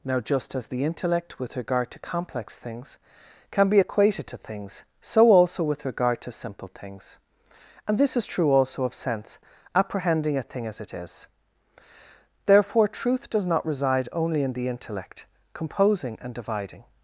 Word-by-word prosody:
Now 130 -1 -1
just 135 +1 -1
as 130 -3 -4
the 130 +1 -4
intellect 170 +2 -2
with 125 -2 -7
regard 125 -1 -2
to - - -8
complex 170 - -6
things 120 +3 -11 0.5
can 200 -1 +4
be 205 0 +6
equated 200 -5 +3
to - - -3
things, 105 -2 -6 0.2
so 225 +1 +7
also 180 -2 +6
with 150 -2 -2
regard 125 -2 -1
to 125 - -6
simple 100 -4 -2
things; 100 +1 -11 0.7
and 210 0 0
this 280 -2 +4
is 235 - +3
true 165 -5 +1
also 135 -1 +3
of 125 - -2
sense 115 -5 -2 0.4
apprehending 165 -6 +1
a 130 - -5
thing 120 -3 -7
as 110 -1 -4
it 105 - -6
is. 90 0 -4 1.2
Therefore 205 +2 +6
truth 250 +5 0
does 210 -4 0
not 165 -2 0
reside 130 -4 0
only 165 -3 0
in 130 -2 -2
the 125 +1 -3
intellect 110 -6 -9 0.3
composing 165 - 0
and 125 -1 -9
dividing. 110 -4 -7
135 Hz, 165 wpm, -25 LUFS, 120-180 Hz, 1.2 s, so